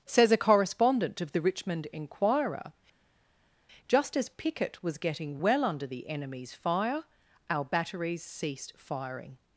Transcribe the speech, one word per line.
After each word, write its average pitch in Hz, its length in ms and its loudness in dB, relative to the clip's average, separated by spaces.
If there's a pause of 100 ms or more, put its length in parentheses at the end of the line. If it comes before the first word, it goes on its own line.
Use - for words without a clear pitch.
Says 233 260 6
a 226 60 8
correspondent 208 840 4
of 156 100 -4
the 170 100 0
Richmond 165 520 -2
Enquirer: 196 800 -2 (1120)
"Just 277 300 2
as 262 140 0
Pickett - 520 -6
was 160 140 -4
getting 147 460 -4
well 240 240 2
under 143 240 -2
the 127 200 -10
enemy's 135 460 -8
fire, 214 500 -2 (460)
our 147 140 -2
batteries 170 580 -2
ceased - 560 -8
firing. 131 600 -8 (180)